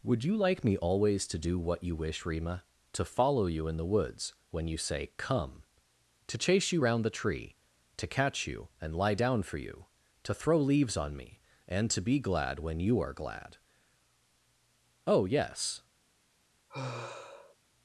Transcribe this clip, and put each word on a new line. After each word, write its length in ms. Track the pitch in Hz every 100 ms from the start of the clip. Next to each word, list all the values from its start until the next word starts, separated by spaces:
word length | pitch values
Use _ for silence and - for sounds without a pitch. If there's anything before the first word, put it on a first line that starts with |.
"Would 200 | 110 120
you 120 | 139
like 280 | 214 185 185
me 140 | 110 98
always 500 | 85 95 - 101 -
to 100 | 85
do 220 | 85 90
what 240 | 85 85
you 120 | 87
wish, 300 | 80 80 80
Rima 380 | 87 82 82 90 _ _ _
to 140 | - 98
follow 400 | - 131 139 92
you 220 | 80 80
in 100 | 80
the 80 | 85
woods 480 | 104 65 - - - _
when 160 | 82 80
you 120 | 80
say 340 | - 71 73 -
'Come' 460 | - 131 67 - - _ _ _ _ _ -
to 100 | 117
chase 340 | - 190 -
you 80 | 175
round 260 | 120 117
the 60 | 110
tree 480 | - 110 67 55 _ _ _ _ -
to 100 | -
catch 400 | - 139 - -
you, 220 | 57 - _
and 160 | 80
lie 200 | 82 101
down 260 | 101 123 120
for 160 | - 76
you 300 | 53 50 - _ _ _
to 120 | -
throw 260 | 104 151 165
leaves 360 | 139 143 127 87
on 200 | 76 73
me, 240 | 62 - _ _ -
and 220 | 90 113
to 100 | -
be 200 | 95 139
glad 400 | 107 85 67 71
when 200 | 80 80
you 200 | 92 117
are 160 | 76
glad?" 420 | 67 71 - - - _ _ _ _ _ _ _ _ _ _ _ _ _ _ -
"Oh, 180 | 202
yes." 560 | 95 143 - - - - _ _ _ _ _ _ _ _ _ 135 131 120 113 - - - - _ _ _